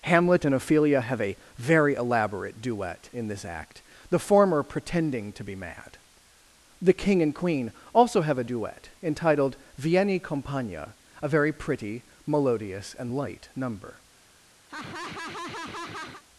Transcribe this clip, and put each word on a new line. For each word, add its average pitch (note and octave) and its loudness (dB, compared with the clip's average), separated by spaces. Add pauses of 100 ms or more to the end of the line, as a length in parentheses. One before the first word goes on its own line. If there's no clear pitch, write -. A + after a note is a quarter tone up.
Hamlet F3 4
and C#3 4
Ophelia D3 4
have A#2 -4
a G2+ -2 (220)
very D3 4
elaborate A2 0
duet G2+ -6
in A#2+ -6
this G2+ -8
act, E2 -12 (260)
the F3 2
former F#3+ 4
pretending C#3 -4
to - -14
be G2 -10
mad. F2 -14 (840)
The F3+ 6
King F#3+ 2
and D3+ 2
Queen C#3+ -2 (200)
also A#3 4
have D3+ 0
a B2 -4
duet, A#2+ -8 (120)
entitled D3 2 (200)
"Vieni, F3+ 2
compagna," B2 -6 (260)
a D3+ -4
very D3+ 2
pretty, A#2 -6 (220)
melodious, A2+ -2
and A#2+ -8
light B2+ -8
number. B2 -10 (2250)